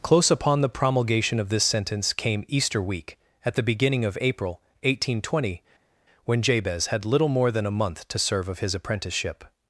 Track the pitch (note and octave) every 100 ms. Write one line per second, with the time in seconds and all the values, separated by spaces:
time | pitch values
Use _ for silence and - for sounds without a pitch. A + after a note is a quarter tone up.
0 | - E3 - D3+ D3 C#3+ C#3 - C3+ C3
1 | A#2 A2+ A2 A#2 G2 G#2+ - A2 G2 G#2
2 | G2 - A#2+ G#2+ - C#3 - A2 F#2 F#2
3 | - - _ _ B2 - A2+ A2 C3+ C3
4 | A2 F#2 C3 - F#2+ F2 _ _ C3+ C3+
5 | - A2+ - D#3+ A2+ F2 _ _ _ _
6 | _ _ - A#2 A2 A#2 G2 F2 - A2
7 | G#2+ C#3 D#3 B2+ B2 A2 G2+ G#2 G2+ E2
8 | - - - G2 F#2 F2+ G2+ F2+ - G#2
9 | F2+ - F2+ D#2 - _